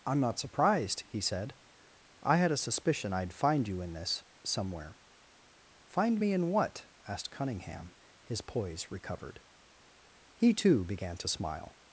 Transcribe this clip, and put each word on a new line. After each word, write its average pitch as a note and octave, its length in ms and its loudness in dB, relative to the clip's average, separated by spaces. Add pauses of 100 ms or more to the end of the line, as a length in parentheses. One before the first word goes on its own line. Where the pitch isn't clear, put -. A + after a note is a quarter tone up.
"I'm C3+ 140 2
not A#2+ 200 2
surprised," D#3 680 2
he G#2+ 120 -2
said. G2+ 320 -2 (680)
"I D3+ 140 6
had F3 140 4
a D3 60 2
suspicion - 560 -2
I'd F#2 200 -2
find C#3+ 340 2
you F#2 140 -4
in F2 120 -6
this E2 300 -4 (200)
somewhere." F2 540 -4 (880)
"Find G#3+ 380 2
me G#3 120 4
in F3 180 2
what?" - 360 0 (220)
asked - 220 -6
Cunningham, F#2+ 640 -6 (280)
his A2+ 180 -6
poise F#2 520 -6
recovered. - 480 -10 (960)
He, A#3 180 6
too, C3+ 300 6
began F2+ 320 -6
to - 120 -6
smile. D#2 480 -6 (160)